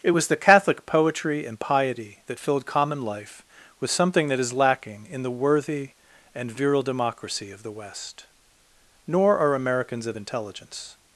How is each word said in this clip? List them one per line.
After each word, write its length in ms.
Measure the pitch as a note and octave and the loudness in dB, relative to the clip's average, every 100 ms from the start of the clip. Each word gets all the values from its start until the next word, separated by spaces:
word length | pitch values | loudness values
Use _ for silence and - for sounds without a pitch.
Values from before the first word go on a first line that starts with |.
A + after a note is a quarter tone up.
It 80 | F3+ | 4
was 200 | E3+ - | 2 2
the 80 | D#3 | 4
Catholic 480 | - G3 F#3+ - | 8 8 6 -2
poetry 600 | - D#3+ D#3+ D#3 D#3+ D3 | 0 2 2 0 -4 -4
and 140 | B2 A2 | -6 -10
piety 600 | - C#3 C3+ A#2 G#2 - - | 0 2 2 -4 -10 -16 -12
that 120 | B2 | -6
filled 260 | - C#3+ | -2 -2
common 380 | C3 D3 D3 D3 | 0 0 0 -2
life 400 | A2+ G#2 G#2+ - _ - - _ | -6 -8 -12 -20 _ -20 -20 _
with 100 | - | -4
something 380 | - F3+ F3+ D3 | 0 2 2 2
that 100 | C3 | 0
is 140 | A#2+ | 0
lacking 540 | B2+ C3+ C3 A2 G#2 G#2+ | 2 2 2 -4 -18 -12
in 120 | C#3 | -6
the 80 | B2+ | -6
worthy 600 | B2 C#3 D3+ D3+ D3 C3+ _ _ - _ | -2 2 2 0 -8 -8 _ _ -20 _
and 160 | - B2 | -10 -10
virile 340 | A2 C#3+ C#3+ | -2 0 0
democracy 680 | C3+ B2+ A#2 - G#2 - G2+ | 0 -2 -4 -4 -10 -10 -10
of 120 | G2+ | -14
the 100 | A2 | -14
West. 540 | G#2+ G2+ - - - - _ _ _ _ _ _ _ - | -14 -14 -16 -16 -18 -20 _ _ _ _ _ _ _ -2
Nor 280 | E3+ G3 G3+ | 2 4 4
are 180 | D3 | 2
Americans 520 | C3+ C3 B2+ A#2+ A#2 A#2 | 2 0 0 -2 -6 -6
of 100 | |
intelligence 840 | G#2+ G2 B2 G#2 - - - - - _ | -8 -8 -8 -8 -12 -16 -18 -18 -20 _